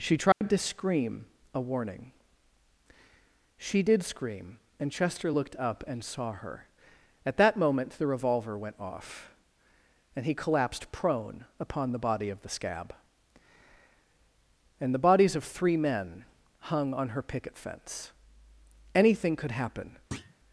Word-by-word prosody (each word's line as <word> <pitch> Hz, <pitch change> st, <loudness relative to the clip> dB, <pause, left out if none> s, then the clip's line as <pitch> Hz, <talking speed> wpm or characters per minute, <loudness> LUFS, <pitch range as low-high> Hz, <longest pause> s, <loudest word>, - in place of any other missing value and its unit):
She 165 Hz, -, +3 dB
tried 195 Hz, +6 st, +4 dB
to 200 Hz, -, +5 dB
scream 180 Hz, -, -1 dB, 0.3 s
a 130 Hz, -, -2 dB
warning. 125 Hz, -2 st, -5 dB, 1.4 s
She 200 Hz, -1 st, +1 dB
did 220 Hz, -1 st, +5 dB
scream, 105 Hz, -, -8 dB, 0.2 s
and 145 Hz, -1 st, -3 dB
Chester 175 Hz, +1 st, 0 dB
looked 145 Hz, -3 st, -1 dB
up 120 Hz, -4 st, -3 dB
and 120 Hz, -7 st, -8 dB
saw 120 Hz, -4 st, -5 dB
her. 100 Hz, -, -12 dB, 0.6 s
At 135 Hz, -, -2 dB
that 215 Hz, +2 st, +7 dB
moment 140 Hz, -7 st, +1 dB
the 155 Hz, -, +1 dB
revolver 120 Hz, -5 st, 0 dB
went 105 Hz, 0 st, -10 dB
off, 95 Hz, -2 st, -12 dB, 0.8 s
and -, -, -6 dB
he 155 Hz, -, +2 dB
collapsed 150 Hz, -4 st, -1 dB
prone -, -, -2 dB, 0.2 s
upon 135 Hz, -3 st, -3 dB
the 125 Hz, -, -3 dB
body 110 Hz, -3 st, -1 dB
of 100 Hz, +1 st, -10 dB
the -, -, -14 dB
scab. -, -, -6 dB, 1.8 s
And 130 Hz, -2 st, 0 dB
the 130 Hz, -, 0 dB
bodies 190 Hz, 0 st, +8 dB
of 155 Hz, -, -2 dB
three 175 Hz, +3 st, +1 dB
men 100 Hz, -, -1 dB, 0.4 s
hung 145 Hz, -5 st, -1 dB
on 135 Hz, 0 st, -2 dB
her -, -, -4 dB
picket -, -, -9 dB
fence. -, -, -10 dB, 0.8 s
Anything 190 Hz, -5 st, +6 dB
could 150 Hz, -1 st, -5 dB
happen 125 Hz, -4 st, -6 dB
135 Hz, 135 wpm, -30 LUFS, 120-170 Hz, 1.8 s, bodies